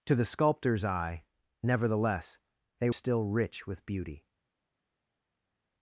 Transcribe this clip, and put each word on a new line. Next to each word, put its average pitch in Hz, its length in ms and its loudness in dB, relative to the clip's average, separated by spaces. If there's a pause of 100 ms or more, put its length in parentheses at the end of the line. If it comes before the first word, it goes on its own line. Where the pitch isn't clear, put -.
To 147 80 4
the 117 100 2
sculptor's 131 580 2
eye, 85 420 -4 (360)
nevertheless, 110 760 0 (400)
they 120 120 2
still 117 320 0
rich 104 440 -2
with 98 200 -10
beauty. 85 420 -6 (1500)